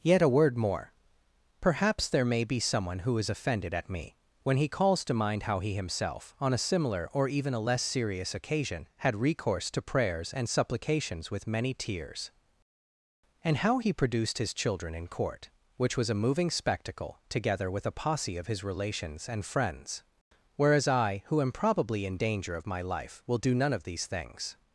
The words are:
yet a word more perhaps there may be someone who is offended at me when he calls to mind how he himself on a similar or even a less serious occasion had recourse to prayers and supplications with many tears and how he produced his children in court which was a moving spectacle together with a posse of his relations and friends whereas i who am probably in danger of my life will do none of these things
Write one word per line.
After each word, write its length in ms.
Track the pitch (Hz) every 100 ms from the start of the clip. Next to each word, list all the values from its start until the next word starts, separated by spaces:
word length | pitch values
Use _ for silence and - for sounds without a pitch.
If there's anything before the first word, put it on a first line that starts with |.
yet 200 | 156 180
a 60 | 160
word 280 | 127 156 120
more 360 | 110 90 - _ _ _ _ _ _ _
perhaps 500 | 190 147 202 214 -
there 160 | 147
may 180 | 123 117
be 160 | 117 127
someone 400 | - 120 90 90
who 200 | 117 117
is 100 | 104
offended 420 | 104 - 113 87
at 180 | 85 -
me 260 | 90 73 _ _ _
when 160 | 135 135
he 100 | 147
calls 380 | - 196 185
to 80 | -
mind 300 | 117 104 107
how 160 | 113 98
he 160 | 104
himself 600 | 101 90 - 92 58 - -
on 120 | 135
a 120 | 123
similar 420 | - 180 139 92 82
or 140 | 143 135
even 260 | 143 139
a 60 | 120
less 240 | 110 123
serious 520 | - 135 113 92 90
occasion 540 | 101 - 156 135 82 - _
had 200 | - 101
recourse 520 | 131 165 - 90 -
to 100 | -
prayers 500 | - 139 107 82 82
and 160 | 135 120
supplications 840 | - 151 120 - 156 - 82 -
with 180 | 101 -
many 260 | 110 127
tears 580 | 127 - 90 73 - - _ _ _ _ _ _ _ _ _ _ _
and 140 | 170 147
how 220 | 208 254
he 140 | 220
produced 460 | - 131 117 113 -
his 160 | 110
children 400 | - 117 95 85
in 140 | 82 85
court 420 | - 82 - - _ _ -
which 180 | 127 -
was 120 | 113
a 120 | 104
moving 300 | 117 143 175
spectacle 680 | - - 95 - - 76 - _
together 400 | 123 107 98 92
with 160 | 98
a 60 | -
posse 460 | - 151 156 - 87
of 100 | 85
his 160 | 104
relations 680 | 98 92 101 - 82 76 -
and 160 | 110
friends 600 | 95 139 110 - - - _ _ _ _ _
whereas 320 | - 147 147 139
i 380 | 127 110 98 -
who 140 | 151
am 100 | 131
probably 560 | - 214 202 117 107 95
in 120 | 92
danger 380 | 113 104 92
of 120 | 85 101
my 160 | 90
life 400 | 90 87 - - -
will 120 | 120
do 160 | 127
none 180 | 123 143
of 120 | 110
these 200 | 92 85
things 540 | - 92 62 50 - - _